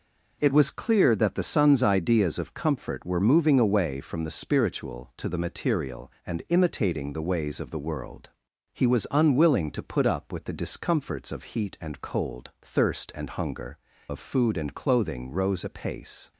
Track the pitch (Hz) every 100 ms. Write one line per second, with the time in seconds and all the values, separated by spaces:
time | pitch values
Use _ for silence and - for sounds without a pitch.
0 | _ _ _ _ 147 139 143 - - 220
1 | 147 107 104 - - 156 147 135 110 98
2 | 87 117 90 78 82 - 156 139 - 67
3 | 90 90 104 160 151 135 107 101 82 67
4 | - 82 80 - - 143 104 - 67 62
5 | 64 - 98 82 87 - 135 98 69 60
6 | 64 _ - 85 - 175 180 - 101 78
7 | 71 71 82 87 76 71 67 78 76 73
8 | 55 - - _ _ _ _ - 123 120
9 | - 147 160 131 165 117 78 - - -
10 | 120 78 _ 85 - 82 85 - - 165
11 | - 69 - 71 - 117 104 - 80 71
12 | - 113 73 62 - _ - - 107 73
13 | - 82 73 - 80 67 60 73 _ _
14 | - 73 - 131 120 87 76 - - 123
15 | 82 65 64 78 95 92 - - 98 58
16 | - - -